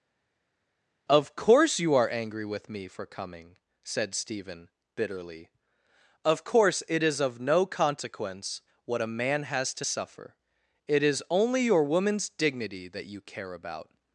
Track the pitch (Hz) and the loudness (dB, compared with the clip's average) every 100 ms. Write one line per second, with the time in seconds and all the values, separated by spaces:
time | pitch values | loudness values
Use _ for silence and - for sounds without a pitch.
0 | _ _ _ _ _ _ _ _ _ _ | _ _ _ _ _ _ _ _ _ _
1 | - 147 139 - - 254 320 - 170 135 | 4 4 4 -2 6 8 8 2 4 4
2 | 113 117 110 110 104 104 - 107 92 - | 4 0 -6 -8 -6 -8 -8 -10 -10 -12
3 | 98 - 92 87 82 92 _ _ - - | -12 -10 -12 -12 -18 _ _ _ -8 -4
4 | 104 98 - 107 92 85 85 _ _ - | -4 -6 -8 -10 -10 -14 -16 _ _ -4
5 | 104 95 87 82 85 _ _ _ _ _ | -4 -4 -10 -14 -18 _ _ _ _ _
6 | _ _ 156 156 - 233 196 - - 160 | _ _ -2 -2 2 4 4 2 -2 2
7 | 156 139 135 120 127 165 190 - 151 143 | 2 2 -2 -2 2 2 2 0 0 0
8 | 127 - 101 95 - - _ _ - 120 | -10 -8 -8 -8 -12 -12 _ _ -4 -2
9 | 113 113 127 147 143 135 131 - 143 - | -2 -2 -2 -2 -2 -4 -4 -4 -4 -4
10 | 95 - - _ _ _ _ _ - 147 | -6 -12 -20 _ _ _ _ _ 0 2
11 | 147 135 - 180 233 254 240 175 143 170 | 4 0 0 2 2 2 4 4 4 2
12 | 202 208 - - 151 127 104 95 90 98 | 0 -2 -6 0 -2 0 -8 -8 -12 -12
13 | 98 101 - - 95 87 85 80 - _ | -10 -14 -12 -10 -10 -10 -10 -10 -12 _
14 | _ | _